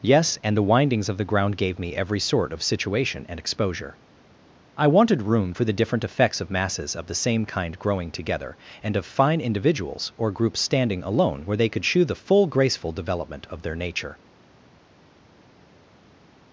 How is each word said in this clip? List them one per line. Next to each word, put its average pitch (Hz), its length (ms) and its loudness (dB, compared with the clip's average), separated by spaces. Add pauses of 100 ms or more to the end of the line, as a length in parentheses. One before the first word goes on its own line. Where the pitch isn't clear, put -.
"Yes 143 400 4
and 107 140 2
the 107 60 2
windings 113 460 4
of 98 100 -4
the 101 100 -4
ground 101 280 0
gave 92 200 -2
me 87 160 -6
every 98 260 -2
sort 92 320 0
of 82 120 -8
situation 107 680 -2
and 85 100 -10
exposure. 85 600 -6 (760)
I 147 120 2
wanted 185 340 6
room 101 320 2
for 120 120 -2
the 110 100 2
different 110 300 0
effects - 380 0
of 85 80 -8
masses 92 460 -2
of 82 100 -8
the - 80 -8
same 113 320 0
kind 85 320 -4
growing 92 320 -2
together 76 480 -6 (240)
and 104 140 -2
of 95 100 -2
fine 151 340 2
individuals 107 760 -2
or 113 140 0
groups 110 280 0
standing 113 440 0
alone 95 420 0
where 104 120 -2
they 113 120 2
could - 160 -4
shew 175 180 4
the 139 120 0
full 196 320 4
graceful 131 440 0
development 82 600 -6
of 78 100 -12
their 80 140 -6
nature." 82 440 -8 (2250)